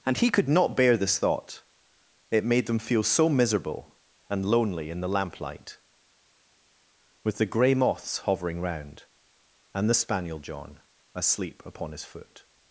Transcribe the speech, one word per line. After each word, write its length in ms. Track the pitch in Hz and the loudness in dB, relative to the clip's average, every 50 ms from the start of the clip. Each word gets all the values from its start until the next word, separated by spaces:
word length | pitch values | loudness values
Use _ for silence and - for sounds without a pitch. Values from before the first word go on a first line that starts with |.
| _ | _
And 120 | 131 127 | -2 0
he 120 | - 233 247 | 2 2 2
could 200 | - - 143 131 | 4 2 2 4
not 260 | 147 175 170 - - | 4 4 4 2 4
bear 220 | 131 127 123 120 | 4 6 6 6
this 220 | 98 98 95 - - | 4 4 0 0 2
thought; 420 | - 92 80 - - - - - _ _ _ _ _ _ _ _ _ _ _ _ _ _ | 2 2 0 0 -4 -14 -18 -20 _ _ _ _ _ _ _ _ _ _ _ _ _ _
it 120 | 113 110 98 | 0 0 2
made 220 | 120 120 127 110 | 2 2 2 2
them 140 | 113 117 110 | 0 -2 -2
feel 240 | - - 123 110 104 | 0 0 0 0 2
so 260 | - - - 160 165 | 2 2 4 4 4
miserable 720 | 147 127 123 110 107 95 73 78 76 - - - _ _ _ _ _ _ _ _ | 4 2 2 2 2 0 -2 -4 -8 -8 -10 -16 _ _ _ _ _ _ _ _
and 120 | 101 98 95 | -4 -2 0
lonely 460 | 98 113 120 113 107 90 82 78 76 | 2 2 2 2 0 -2 -4 -6 -6
in 100 | 85 87 | -6 -6
the 100 | 90 92 | -4 -2
lamplight, 680 | 98 98 98 90 - - 80 71 76 - - - - _ _ _ _ _ _ _ _ _ _ _ _ _ _ _ _ _ _ _ _ _ _ _ _ _ _ _ _ _ | 0 -2 -2 -2 -6 -10 -10 -10 -10 -12 -16 -20 -20 _ _ _ _ _ _ _ _ _ _ _ _ _ _ _ _ _ _ _ _ _ _ _ _ _ _ _ _ _
with 160 | _ 110 101 - | _ -4 0 0
the 80 | 113 | -2
grey 260 | 95 - 113 123 131 | 0 2 2 4 4
moths 460 | 135 131 131 113 90 - - - - - | 4 4 2 2 0 -2 -8 -10 -10 -4
hovering 420 | - - 98 87 90 87 82 87 | 0 0 0 0 -2 -6 -4 -4
round, 440 | 87 90 85 78 73 73 73 - - _ _ _ _ _ _ _ _ _ _ _ _ _ | -4 -4 -4 -6 -8 -12 -16 -20 -20 _ _ _ _ _ _ _ _ _ _ _ _ _
and 160 | _ 98 101 110 | _ -2 0 2
the 60 | 117 | 0
spaniel 460 | - - - 110 95 90 82 80 78 | 0 0 -2 -4 -4 -4 -6 -8 -8
John 400 | 73 - 78 73 73 76 76 - _ _ _ _ _ _ _ | -8 -10 -12 -10 -12 -14 -18 -20 _ _ _ _ _ _ _
asleep 500 | 90 - - - - 95 85 - - - | -4 -2 -2 0 -2 -4 -6 -6 -12 -18
upon 240 | 82 - - 82 78 | -18 -10 -10 -10 -8
his 140 | 78 73 - | -8 -12 -16
foot. 400 | - - 80 - _ _ - _ _ _ _ _ _ | -14 -16 -16 -18 _ _ -20 _ _ _ _ _ _